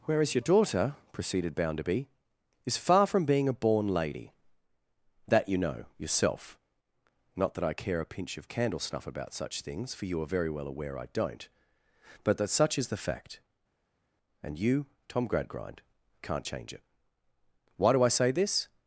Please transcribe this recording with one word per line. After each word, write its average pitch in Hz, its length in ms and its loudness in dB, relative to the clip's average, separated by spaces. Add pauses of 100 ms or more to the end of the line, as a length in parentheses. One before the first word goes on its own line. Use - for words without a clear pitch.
'Whereas 156 300 2
your 123 80 4
daughter,' 143 540 4 (160)
proceeded 87 420 -2
Bounderby, 82 540 -2 (580)
'is 120 120 -2
far 196 280 6
from 185 200 2
being 139 220 4
a 131 120 0
born 107 280 4
lady. 80 460 -2 (920)
That 110 200 4
you 95 100 2
know, 71 280 -2 (120)
yourself. - 600 -2 (760)
Not 92 180 0
that 90 100 -4
I 80 100 0
care 87 260 -4
a 80 60 -4
pinch - 320 -10
of - 100 -16
candle 110 320 -2
snuff - 260 -8
about 67 280 -10
such - 280 -8
things, 87 320 -8
for - 120 -10
you 87 160 -4
are 76 140 -4
very 85 140 0
well 73 180 -6
aware 69 300 -8
I 62 100 -8
don't; 87 400 -4 (760)
but 104 160 2
that 104 100 0
such - 300 2
is 123 80 -2
the 107 100 -6
fact, - 440 -8 (1040)
and 76 120 -6
you, 127 300 2 (220)
Tom 123 180 0
Gradgrind, 65 560 -4 (400)
can't 73 240 -4
change 60 300 -8
it. - 80 -18 (960)
Why 110 160 4
do 127 80 6
I 123 60 6
say 127 220 4
this? 180 380 0 (180)